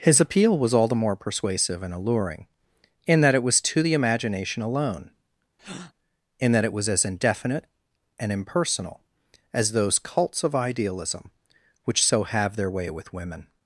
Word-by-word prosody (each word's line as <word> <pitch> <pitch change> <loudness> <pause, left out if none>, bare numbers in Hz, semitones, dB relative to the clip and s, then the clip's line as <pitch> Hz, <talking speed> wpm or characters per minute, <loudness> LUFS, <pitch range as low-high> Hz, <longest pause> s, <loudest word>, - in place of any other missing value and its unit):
His 160 -4 +8
appeal 195 +5 +4
was 120 -4 0
all 115 -2 +5
the 125 - -1
more 110 -3 0
persuasive 95 -2 -2
and 90 -1 -8
alluring 95 -3 -3 0.6
in 165 -2 +5
that 140 -2 +6
it 130 - +2
was 125 -1 +5
to 160 - +1
the 160 0 +2
imagination 115 -5 -1
alone, 120 - -4 1.3
in 125 -2 +2
that 115 -2 +4
it 115 - -1
was 105 +1 -2
as 100 -3 +4
indefinite 95 -4 -2 0.5
and 105 -2 -4
impersonal 100 - -3 0.5
as 110 -3 +2
those 105 -4 +2
cults 175 0 -2
of 155 -4 -1
idealism 110 -9 -4 0.5
which - - +3
so - - +4
have 105 -2 -2
their 95 -3 -3
way 90 -3 -5
with 80 +3 -13
women. 85 -2 -12
110 Hz, 165 wpm, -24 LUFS, 95-125 Hz, 1.3 s, His